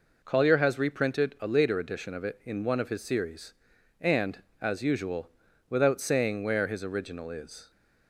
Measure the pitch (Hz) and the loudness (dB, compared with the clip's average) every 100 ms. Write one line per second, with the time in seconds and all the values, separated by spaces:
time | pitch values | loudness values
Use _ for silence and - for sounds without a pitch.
0 | _ _ - 131 151 156 143 127 143 143 | _ _ 0 4 6 6 4 2 -2 0
1 | 135 135 139 - 107 131 147 92 87 95 | 0 2 -2 -2 0 4 4 2 -2 -8
2 | - 90 98 - - 104 110 127 117 104 | -8 -6 -6 -8 -8 -4 -2 -2 -2 -6
3 | - 123 82 80 - _ _ _ _ _ | -2 -2 -2 -8 -18 _ _ _ _ _
4 | 170 135 98 - _ _ 110 95 135 123 | 0 2 0 -6 _ _ -4 -2 -2 -2
5 | 95 87 82 _ _ _ _ 127 139 131 | -2 -6 -8 _ _ _ _ 2 4 2
6 | - 135 113 104 104 107 98 104 95 98 | 0 2 2 0 0 0 0 -2 -4 -4
7 | 95 87 82 82 73 - - _ _ _ | -6 -10 -8 -10 -12 -18 -20 _ _ _